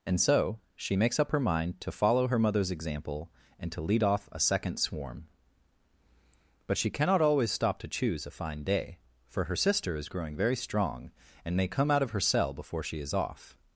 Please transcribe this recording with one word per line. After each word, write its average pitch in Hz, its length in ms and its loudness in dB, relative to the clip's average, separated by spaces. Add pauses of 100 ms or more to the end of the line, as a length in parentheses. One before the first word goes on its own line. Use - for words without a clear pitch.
And 90 140 0
so 110 400 2 (160)
she - 200 -4
makes 107 240 2
up 147 120 0
her 147 80 0
mind 87 420 0
to 92 100 -4
follow 123 360 2
her 120 120 2
mother's 104 320 2
example 78 580 -4 (300)
and 85 120 -4
to 85 100 -4
lead 104 220 2
off 101 280 2
a - 80 -10
second - 380 0
swarm. 73 500 -6 (1400)
But 98 100 0
she - 120 0
cannot 165 320 2
always 147 300 4
stop - 280 0
to - 80 -8
choose 92 380 -2
a 71 60 -8
fine 78 320 -6
day, 92 340 -2 (280)
for 90 200 -2
her 87 100 -2
sister 95 400 0
is 76 140 -6
growing 80 260 -6
very 110 200 2
strong 73 560 -4 (320)
and 85 120 -2
may 92 120 2
come 143 240 0
out 143 100 4
of 127 100 -2
her 107 80 -2
cell 90 340 2
before 78 300 -6
she - 160 -6
is 71 140 -4
off. - 440 -4 (180)